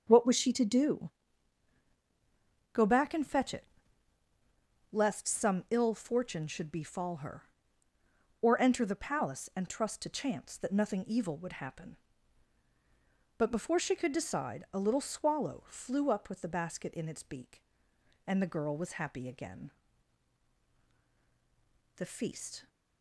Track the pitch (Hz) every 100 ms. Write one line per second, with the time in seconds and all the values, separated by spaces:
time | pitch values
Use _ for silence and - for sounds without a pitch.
0 | - 233 240 240 254 247 214 247 294 170
1 | - _ _ _ _ _ _ _ _ _
2 | _ _ _ _ _ _ _ - 214 247
3 | 285 330 269 285 262 - - _ _ _
4 | _ _ _ _ _ _ _ _ _ 214
5 | 208 - - - 220 185 - 233 233 208
6 | - 240 240 170 156 - 160 165 143 -
7 | 180 165 143 - - _ _ _ _ _
8 | _ _ _ _ 233 247 254 240 202 196
9 | - 294 185 135 - 185 180 - 185 -
10 | 165 - 277 151 - - - 196 214 196
11 | - 226 185 151 180 170 135 - - -
12 | _ _ _ _ _ _ _ _ _ _
13 | _ _ _ _ 208 214 - 339 - 370
14 | 339 277 - 160 131 110 - 196 202 269
15 | - - 302 302 170 - - - - 269
16 | 285 208 - 196 175 175 165 - - -
17 | 160 156 - 135 123 - _ _ _ _
18 | _ _ - 190 185 160 147 147 180 -
19 | 151 - 127 123 117 92 147 _ _ _
20 | _ _ _ _ _ _ _ _ _ _
21 | _ _ _ _ _ _ _ _ _ -
22 | 180 - 226 - - - - _ _ _